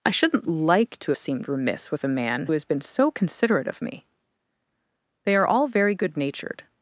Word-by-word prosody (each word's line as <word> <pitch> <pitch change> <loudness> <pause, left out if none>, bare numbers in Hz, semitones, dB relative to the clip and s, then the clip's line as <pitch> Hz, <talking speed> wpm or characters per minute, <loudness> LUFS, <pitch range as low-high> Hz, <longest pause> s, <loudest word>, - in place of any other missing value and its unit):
"I - - +5
shouldn't 320 -4 +2
like 170 +7 +2
to 150 - -3
seemed 135 -2 -6
remiss 135 -2 -3
with 150 -2 -4
a - - 0
man 125 -2 -1
has 155 -1 -1
been 145 -2 -2
so 265 - +1
considerate 220 - 0
of - - -7
me. - - -9 1.2
They 200 -1 +3
are 195 - +5
all 265 +6 +3
very 205 -5 +2
good 185 -5 -3
natured." 140 -1 -5
170 Hz, 185 wpm, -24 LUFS, 140-220 Hz, 1.2 s, I